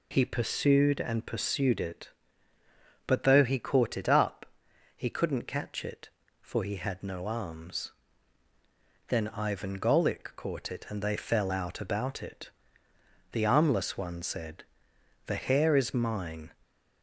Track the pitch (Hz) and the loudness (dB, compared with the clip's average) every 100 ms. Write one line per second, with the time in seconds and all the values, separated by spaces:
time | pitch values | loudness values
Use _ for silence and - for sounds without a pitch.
0 | _ 139 123 - 113 - 143 139 143 139 | _ 0 2 0 -4 0 4 6 4 0
1 | - 113 - - - - 135 101 85 - | -2 -4 -4 -6 -4 0 2 2 -2 -6
2 | - _ _ _ _ _ _ _ _ _ | -18 _ _ _ _ _ _ _ _ _
3 | - 131 135 139 120 131 - 135 117 - | -2 2 6 6 6 0 2 2 2 0
4 | 95 143 104 - - _ _ _ _ _ | 2 4 4 -2 -20 _ _ _ _ _
5 | 127 - 160 131 120 143 160 - - - | -6 -2 0 -2 -2 -6 -6 -8 -10 -10
6 | - _ _ _ - 117 95 98 104 92 | -20 _ _ _ -4 -4 -2 -4 -4 -4
7 | 98 92 98 117 90 80 85 - - _ | -6 -6 -4 -4 -6 -8 -8 -8 -10 _
8 | _ _ _ _ _ _ _ _ _ _ | _ _ _ _ _ _ _ _ _ _
9 | _ 120 107 - 104 98 95 98 113 147 | _ -2 0 -4 -4 -2 -4 -2 2 4
10 | 156 - - - 98 85 - - - 104 | 2 -2 -12 -10 -8 -6 -8 -12 -8 -4
11 | 101 104 - 110 95 95 90 - - 101 | -2 -4 -2 0 0 -2 -4 -6 -4 -2
12 | 127 - - - - _ _ _ _ _ | -4 -6 -12 -12 -18 _ _ _ _ _
13 | _ _ _ 117 107 131 160 107 - - | _ _ _ 0 4 4 4 2 0 -6
14 | 90 87 - 90 80 80 - _ _ _ | -6 -6 -6 -8 -10 -12 -20 _ _ _
15 | _ _ - 104 - 135 160 143 123 127 | _ _ -6 -6 0 2 4 4 2 0
16 | 117 107 85 80 78 _ _ _ _ _ | 0 -2 -4 -8 -12 _ _ _ _ _